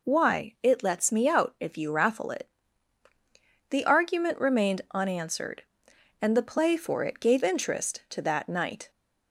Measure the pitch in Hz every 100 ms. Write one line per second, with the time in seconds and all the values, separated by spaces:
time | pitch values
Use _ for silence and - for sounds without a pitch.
0 | - 320 285 170 147 _ 247 247 190 175
1 | - 220 262 320 - _ 165 160 151 151
2 | 202 220 - 120 - _ _ _ _ _
3 | _ _ _ _ _ _ _ 277 - 302
4 | 339 349 339 - 269 247 202 190 - 190
5 | 185 175 165 - - - _ _ _ _
6 | _ _ 214 226 240 - 320 330 - 131
7 | 131 - 226 262 311 370 - - - -
8 | _ - 156 151 - 175 165 - - _
9 | _ _ _